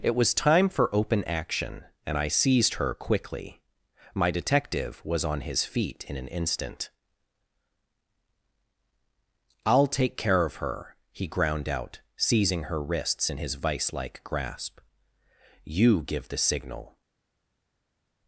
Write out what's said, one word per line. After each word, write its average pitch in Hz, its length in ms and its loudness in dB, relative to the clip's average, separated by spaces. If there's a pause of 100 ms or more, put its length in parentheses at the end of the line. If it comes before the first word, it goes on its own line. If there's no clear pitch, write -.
It 120 140 0
was 123 180 2
time 175 340 4
for - 280 2
open 107 300 2
action, 64 580 -4 (240)
and 76 100 0
I 73 100 0
seized 127 480 2
her 65 200 -2
quickly. - 640 -4 (540)
My 90 160 2
detective 78 760 -2
was 82 180 0
on 76 180 -2
his 67 220 -4
feet - 440 -4
in 71 100 -6
an 65 100 -6
instant. - 640 -6 (2750)
"I'll 131 240 6
take 131 300 0
care 95 260 4
of 76 120 -2
her," 62 400 -6 (160)
he 95 160 -6
ground 78 420 0
out, 65 300 -4 (180)
seizing 95 460 2
her 78 180 -4
wrists - 480 -2
in 73 80 -4
his 69 200 -6
vice 73 360 -2
like 65 320 -8
grasp. - 560 -6 (840)
"You 92 360 4
give 71 280 -6
the 69 80 -4
signal." 62 580 -4 (1300)